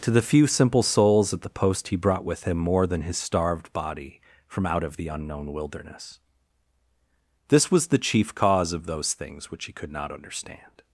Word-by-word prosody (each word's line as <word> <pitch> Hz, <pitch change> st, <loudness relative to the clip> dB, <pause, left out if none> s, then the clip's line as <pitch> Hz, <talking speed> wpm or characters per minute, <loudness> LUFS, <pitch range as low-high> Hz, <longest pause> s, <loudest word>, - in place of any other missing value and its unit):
To -, -, -2 dB
the 120 Hz, 0 st, +4 dB
few 150 Hz, +6 st, +6 dB
simple 130 Hz, -2 st, +4 dB
souls 105 Hz, -1 st, +4 dB
at -, -, -6 dB
the -, -, -11 dB
post, 95 Hz, -1 st, -1 dB
he -, -, -2 dB
brought 95 Hz, 0 st, 0 dB
with -, -, -7 dB
him 90 Hz, -, -2 dB
more 90 Hz, +2 st, +1 dB
than 90 Hz, -2 st, -4 dB
his 85 Hz, +3 st, -6 dB
starved 85 Hz, -1 st, -2 dB
body 70 Hz, -1 st, -8 dB, 0.3 s
from 95 Hz, -, -4 dB
out 85 Hz, -1 st, -1 dB
of 75 Hz, -2 st, -8 dB
the 85 Hz, -, -7 dB
unknown 75 Hz, -2 st, -9 dB
wilderness. 75 Hz, -1 st, -12 dB, 1.3 s
This 150 Hz, +1 st, +6 dB
was 180 Hz, -5 st, +3 dB
the 140 Hz, -, +2 dB
chief 110 Hz, -2 st, +1 dB
cause 95 Hz, -4 st, +2 dB
of 85 Hz, -1 st, -8 dB
those 80 Hz, -3 st, -2 dB
things -, -, -12 dB
which -, -, -10 dB
he -, -, -18 dB
could 75 Hz, -, -12 dB
not 75 Hz, 0 st, -8 dB
understand. 75 Hz, 0 st, -13 dB
90 Hz, 195 wpm, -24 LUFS, 80-105 Hz, 1.3 s, few